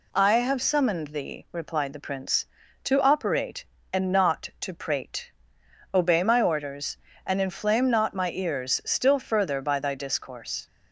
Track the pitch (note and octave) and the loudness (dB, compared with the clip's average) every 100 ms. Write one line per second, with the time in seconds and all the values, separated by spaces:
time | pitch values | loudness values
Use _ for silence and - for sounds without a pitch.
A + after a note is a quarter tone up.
0 | _ F#3+ G3+ A#3 B3 C4+ - D4 C4 F3+ | _ 2 4 4 2 0 0 2 2 0
1 | D3+ D3+ C#3 C3+ - F3 D#3+ D#3+ C#3+ C#3+ | -4 -6 -6 -12 -10 -10 -4 -2 -2 -6
2 | - C3+ - A3+ - _ - _ - C4+ | -8 -8 -2 -2 -4 _ -20 _ 0 4
3 | C4+ D4 G#3 D3+ A2+ - - _ _ F#3+ | 4 4 2 0 -2 -8 -16 _ _ -2
4 | F#3 F#3+ F#3 - - _ - E3+ - C#3+ | 2 4 4 2 -8 _ -12 -8 -4 -4
5 | - - - _ _ _ _ - - F#3+ | -4 -12 -12 _ _ _ _ -20 0 2
6 | E3+ E3+ G3 A#3+ G3 D#3 C#3+ C#3+ - - | 4 2 4 4 2 0 -4 -8 -10 -10
7 | _ - - F#3+ F#3+ - G#3 A3+ C4 A3+ | _ -14 -4 0 0 0 0 2 4 2
8 | G#3+ G3 F#3 E3 F3+ C#3 B2+ - - - | 0 -2 -4 -2 -2 -2 -4 -4 -4 0
9 | C4 C#4 - G#3+ F3 C#3 C#3 C#3+ C#3+ C#3 | 2 2 0 0 0 -2 0 -2 -2 -4
10 | C3+ - - B2 - - - _ _ | -6 -6 -8 -14 -10 -10 -12 _ _